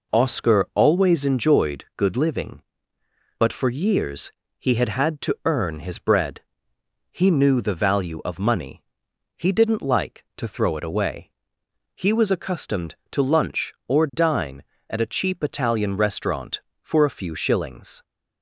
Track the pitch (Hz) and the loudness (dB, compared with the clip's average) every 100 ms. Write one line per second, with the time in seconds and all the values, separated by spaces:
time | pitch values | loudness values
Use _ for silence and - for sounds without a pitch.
0 | _ 110 127 - 117 104 92 - 127 180 | _ 0 2 2 2 2 2 4 4 4
1 | 185 165 139 131 151 135 78 71 - - | 2 2 0 0 4 4 2 -4 -14 -2
2 | 98 104 160 110 78 76 _ _ _ _ | 0 2 -2 -2 -8 -12 _ _ _ _
3 | _ _ _ _ 113 - 127 127 202 175 | _ _ _ _ 0 2 -2 0 0 0
4 | 73 71 - _ _ _ 127 117 120 101 | 0 -4 -6 _ _ _ -2 0 0 0
5 | 147 151 - - 170 143 87 78 85 82 | -2 -2 -4 -2 0 0 -2 -4 -8 -6
6 | - 101 76 - _ _ _ _ _ _ | 2 2 2 -8 _ _ _ _ _ _
7 | _ - 190 151 139 131 104 85 101 101 | _ 0 2 4 4 4 0 0 2 2
8 | 90 80 - 85 107 107 67 67 _ _ | 0 -6 -6 -2 0 0 -4 -14 _ _
9 | _ _ _ _ 180 185 226 220 135 117 | _ _ _ _ -2 2 2 2 2 0
10 | 73 - _ - 113 - 101 78 80 98 | 0 -10 _ -10 -10 0 0 0 -2 -2
11 | 92 - - _ _ _ _ _ _ _ | -2 -4 -16 _ _ _ _ _ _ _
12 | 196 220 220 190 - 175 - 95 85 - | 0 2 2 0 -4 -6 -2 -4 -4 -10
13 | _ - 135 143 117 - - _ - 139 | _ -2 2 2 0 -4 -6 _ -2 0
14 | 156 - 165 131 71 69 - _ _ 107 | 0 0 0 0 -4 -8 -18 _ _ -4
15 | 113 - 190 175 147 - 123 113 104 98 | -4 -2 -4 -4 -6 -2 -2 0 -2 0
16 | 104 - 98 73 62 - _ _ - 160 | 0 0 -2 -4 -6 -12 _ _ -2 2
17 | 147 - 87 78 - 107 73 58 - - | 2 0 -6 -4 0 0 -2 -10 -12 -12
18 | _ _ _ _ | _ _ _ _